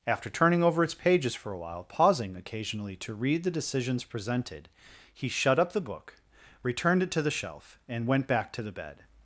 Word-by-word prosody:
After -, -, -1 dB
turning 170 Hz, +1 st, +5 dB
over 170 Hz, 0 st, +5 dB
its 165 Hz, 0 st, -1 dB
pages 175 Hz, -9 st, +3 dB
for 105 Hz, -, -9 dB
a 95 Hz, -, -7 dB
while, 85 Hz, +1 st, -10 dB
pausing 115 Hz, -, +3 dB
occasionally 105 Hz, +1 st, -7 dB
to 110 Hz, -, -8 dB
read 135 Hz, +10 st, 0 dB
the 185 Hz, -, 0 dB
decisions 130 Hz, -6 st, -2 dB
presented, 120 Hz, -7 st, -5 dB, 0.5 s
he 130 Hz, -, -5 dB
shut 130 Hz, +4 st, +3 dB
up 175 Hz, +1 st, +2 dB
the 210 Hz, -, 0 dB
book, 175 Hz, -, -12 dB, 0.5 s
returned 170 Hz, +10 st, +3 dB
it 185 Hz, -, -4 dB
to 160 Hz, -, +1 dB
the 150 Hz, 0 st, 0 dB
shelf, 85 Hz, -, -7 dB
and 115 Hz, -1 st, -5 dB
went 135 Hz, 0 st, +2 dB
back 130 Hz, -3 st, 0 dB
to 120 Hz, -, -6 dB
the 105 Hz, -, -8 dB
bed. -, -, -13 dB
125 Hz, 200 wpm, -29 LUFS, 105-165 Hz, 0.5 s, turning